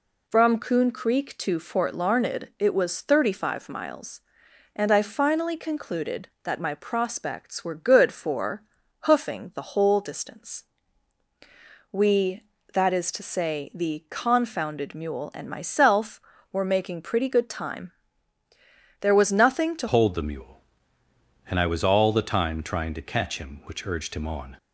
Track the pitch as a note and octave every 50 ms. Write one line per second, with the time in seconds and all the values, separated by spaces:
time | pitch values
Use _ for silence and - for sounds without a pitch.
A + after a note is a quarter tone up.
0 | _ _ _ _ _ _ - A3+ A3+ A#3 A#3 A3+ - - B3 B3 B3 B3+ A#3+ -
1 | - A3+ A#3+ C#4 C#4 C4+ - - - G#3 F3 E3+ - - - F#3+ E3+ - - D#3+
2 | F3 F#3+ A3+ B3 A#3 D3 - - - - _ _ G3+ G3+ - G3 F3+ F3 - -
3 | - - C#4+ D4+ D4+ G#3+ F#3+ - - C#3 - - - - C#3 - F2+ C#2+ B1+ B1+
4 | - - - - _ _ _ _ _ _ _ _ _ _ _ - G#3 G#3 G#3+ G3+
5 | G#3 G#3 - - C#4 D4 D#4 D#4+ E4 E4+ E4 D#4+ - E4 D#4 D4 - - F3+ E3
6 | D3+ - - - F#3 _ _ _ _ F3 C#3 - F3 D3+ D3 _ - - - A#3
7 | A#3+ A3+ - - - D3 B2 - _ _ - - - E3+ D#3 D#3+ _ - C4 A#3+
8 | F3+ - - - - D#3+ C#3 A#2 G2 G#2 - G#3+ _ _ _ _ _ _ _ _
9 | - - D#4 C#4+ - - A2+ F#2 G#2+ F3 _ - A3+ - - G3+ G3+ G3+ G3+ G3+
10 | G3+ - - - - - - - _ - - - _ _ _ _ _ _ _ _
11 | _ _ _ _ _ _ _ _ - _ _ - - - - - _ _ - F#3+
12 | G#3 G#3 G3+ G3+ F#3+ F#3 F#3 G3+ _ _ _ _ _ _ - F#3+ F#3+ F#3 F#3 F3+
13 | E3+ - - - G3 - - F#3 E3+ D#3+ D#3 D3 C#3+ - - E3+ E3+ D#3+ D3+ D3+
14 | _ _ - - - A#3+ A#3+ B3 A#3+ A3+ - F3 D#3 D3+ D3+ D3 D3 - - D#3+
15 | D#3+ E3 D3 A#2+ D3 - - - D3+ - - - - - - - C#4+ A#3+ G3+ G#3
16 | A3 - - - _ _ _ _ _ _ - G3 F#3+ F#3+ F#3+ F#3+ F#3 - F3+ E3
17 | E3 - - A#3 C4 C4+ - A#3+ A#3+ A#3 - - F3 C#3 - - - F3 _ _
18 | _ _ _ _ _ _ _ _ _ _ _ _ _ _ _ _ _ _ _ _
19 | - G3+ G3+ G3+ G3+ G3+ G3 G3+ A3+ C4 C4 - D#4+ D#4+ E4+ - - A2 B2 A#2
20 | A2+ G#2 F2 E2+ D2+ D2 D2 C2+ - - - _ _ _ _ _ _ _ _ _
21 | _ _ _ _ _ _ _ _ _ - F#2 F2+ F2 E2+ E2+ E2 G2 F#2+ G2 G#2
22 | G#2+ A2 G#2+ A2 G#2 - - G2 F2 D#2+ D#2+ D#2 D#2 - - E2+ D#2+ D#2+ D#2 D#2+
23 | D2+ - - A#2+ G2 - - - D2 C#2 C#2+ C#2+ - - F#2 - - G2+ F2 D#2+
24 | D#2 - - D#2 D#2 D#2 D#2+ C#2+ C2+ C2 C2+ - _ _